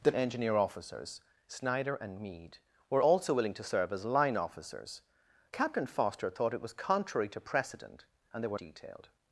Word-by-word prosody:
The 150 - +8
engineer 120 -3 +1
officers, 100 -2 -2 0.3
Snyder 135 +2 -1
and 100 -3 -10
Meade, 85 -6 -12 0.3
were 135 0 +4
also 180 +4 +6
willing 110 -5 +1
to - - -10
serve 90 +2 0
as 95 - -6
line 135 +1 +4
officers; - - -6 0.5
Captain - - 0
Foster - - -1
thought 115 0 0
it 120 - -5
was 115 - -8
contrary 195 - 0
to 100 - -10
precedent, - - -3 0.3
and 115 - -5
they 115 - -1
were 105 -1 -3
detailed. 85 -5 -16
115 Hz, 170 wpm, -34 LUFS, 100-135 Hz, 0.5 s, The